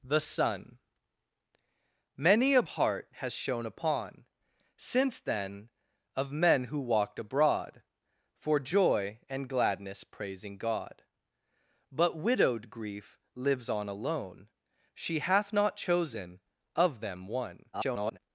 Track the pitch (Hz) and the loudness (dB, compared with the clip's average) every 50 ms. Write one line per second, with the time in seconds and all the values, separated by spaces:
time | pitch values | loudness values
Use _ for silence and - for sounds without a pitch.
0 | - 123 143 156 - - - - 143 120 104 92 - - - _ _ _ _ _ | 0 2 2 2 2 2 2 2 2 2 0 -2 -8 -14 -20 _ _ _ _ _
1 | _ _ _ _ _ _ _ _ _ _ _ _ _ _ _ _ _ _ _ _ | _ _ _ _ _ _ _ _ _ _ _ _ _ _ _ _ _ _ _ _
2 | _ _ _ - 139 170 202 226 254 277 277 254 196 - - - 139 110 101 95 | _ _ _ 0 4 4 4 6 4 4 4 2 2 2 0 2 2 2 2 -2
3 | - _ _ - 139 123 - - - - 127 120 117 113 - - - 160 147 123 | -6 _ _ -6 -6 -6 -4 -4 -2 -2 -2 -2 -4 -6 -8 -2 -2 0 0 0
4 | 104 92 - - 117 _ _ _ _ _ _ _ _ _ _ - - - - 247 | -4 -8 -12 -20 -20 _ _ _ _ _ _ _ _ _ _ -6 -2 2 2 2
5 | 277 269 - - _ 135 117 104 98 98 101 101 107 117 _ _ _ _ _ _ | 2 2 -2 -4 _ -2 -2 -2 -2 -4 -8 -10 -14 -18 _ _ _ _ _ _
6 | _ _ _ 131 139 135 139 151 170 175 151 131 127 113 147 147 131 120 117 107 | _ _ _ -4 -4 -2 0 2 4 4 4 4 2 -2 -4 -4 0 2 2 2
7 | 104 - _ - 113 101 131 139 156 147 117 95 90 - - - _ _ _ _ | 2 0 _ -10 -8 -2 2 4 4 4 2 0 -4 -8 -14 -20 _ _ _ _
8 | _ _ _ _ _ _ _ _ - 151 151 147 135 - 170 202 190 156 120 104 | _ _ _ _ _ _ _ _ 0 0 0 2 2 2 2 4 4 4 4 2
9 | 98 101 110 - _ _ 135 135 139 123 131 127 117 107 98 90 98 98 98 - | 0 -4 -8 -12 _ _ -6 -6 -4 -2 0 2 2 2 2 -2 -6 -10 -10 -10
10 | - _ - - 107 98 98 92 104 101 98 98 113 113 113 101 92 - - _ | -12 _ -10 -8 -8 -8 -6 -8 -10 -12 -10 -6 -2 -2 -2 -2 -4 -8 -14 _
11 | _ _ _ _ _ _ _ _ _ _ _ _ _ _ _ _ _ _ 135 131 | _ _ _ _ _ _ _ _ _ _ _ _ _ _ _ _ _ _ 0 0
12 | 170 170 - 160 156 220 247 202 175 135 120 113 107 107 - 113 110 107 101 104 | 0 0 0 0 0 0 4 4 4 2 2 0 -6 -10 -10 -8 -6 -6 -6 -8
13 | - - - _ _ _ _ 123 127 139 139 127 117 120 113 104 104 104 101 101 | -12 -14 -20 _ _ _ _ -2 0 0 0 0 0 -2 -2 -2 -2 -4 -6 -4
14 | 110 143 165 143 104 92 95 - 104 _ _ _ _ _ _ _ _ _ _ - | -4 -4 -4 -4 -6 -8 -12 -16 -20 _ _ _ _ _ _ _ _ _ _ -8
15 | - - 165 151 - 175 185 202 208 - 214 208 202 208 - - - - 175 175 | -6 -4 -2 -2 0 2 2 2 2 2 0 2 2 2 -2 -4 0 2 2 2
16 | 170 147 113 107 92 90 90 92 _ _ _ _ _ _ _ - 180 170 135 107 | 2 -2 -4 -8 -8 -10 -14 -18 _ _ _ _ _ _ _ 2 2 2 2 -2
17 | 110 101 90 90 92 95 110 127 123 95 90 - - _ - - - 135 123 202 | -6 -6 -6 -8 -8 -4 -4 -4 -4 -6 -10 -16 -20 _ -8 -4 -2 -2 -2 -2
18 | 208 214 - 190 _ _ | -4 -4 -4 -8 _ _